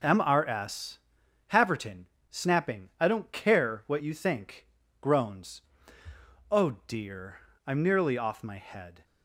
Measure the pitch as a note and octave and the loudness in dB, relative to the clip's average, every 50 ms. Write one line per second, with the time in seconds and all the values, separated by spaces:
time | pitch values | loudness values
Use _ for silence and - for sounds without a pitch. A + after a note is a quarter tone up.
0 | D3+ D3 E3+ A3 F#3 D3+ C#3 D3 D#3+ - A2+ G#2 G2+ G2+ - - - - - _ | 4 4 4 4 4 4 4 2 2 0 -4 -4 -4 -6 -10 -12 -12 -14 -16 _
1 | _ _ _ _ _ _ _ _ _ _ - G#3+ A#3 F#3+ D#3+ - - A2 F#2+ F2+ | _ _ _ _ _ _ _ _ _ _ 4 4 4 4 0 -4 -4 -12 -14 -14
2 | F2+ _ _ _ _ _ - - - F3+ F3 E3+ D3+ - A#2 G2+ F#2 - _ _ | -18 _ _ _ _ _ -14 -4 0 2 2 2 2 -2 -8 -8 -10 -20 _ _
3 | E3 F3+ A3+ A3 E3+ - - - - G#3 A3+ F3+ C3+ A2+ A2+ G#2 - - C#3+ D3+ | 2 2 2 0 -4 -8 -12 -2 4 4 4 4 4 0 -4 -8 -4 -4 -4 -2
4 | D3 D3+ D#3 - - F#3+ D#3 A2 G2 - - - _ _ _ _ _ _ _ _ | -2 -6 -8 -2 -2 -2 -2 -2 -8 -14 -20 -20 _ _ _ _ _ _ _ _
5 | - C#3 D3 C#3 A#2+ G#2 G2 F#2+ F2+ - - - _ _ _ _ _ - - - | 2 2 4 4 2 -2 -8 -12 -14 -16 -18 -18 _ _ _ _ _ -20 -20 -20
6 | - - - - - - - _ - - G#3 G#3 G3 D3+ A#2 - _ - A#2 A2 | -18 -18 -18 -18 -20 -20 -20 _ -4 2 4 4 4 4 0 -6 _ -8 -6 -6
7 | G#2 G2 G2 F#2+ F#2 G2 G2 - - _ _ _ _ - C3+ D3 D#3+ F#3 G3 F#3+ | -6 -8 -10 -12 -12 -14 -16 -20 -20 _ _ _ _ -2 -2 2 2 4 4 4
8 | F3+ D3 B2 A#2+ A#2 A2 G#2+ - - A2 G2+ F#2+ - - - G2+ F2+ F2 F2 - | 4 2 2 0 0 -2 -4 -4 -10 -10 -10 -12 -14 -14 -14 -14 -14 -14 -18 -20
9 | _ _ _ _ | _ _ _ _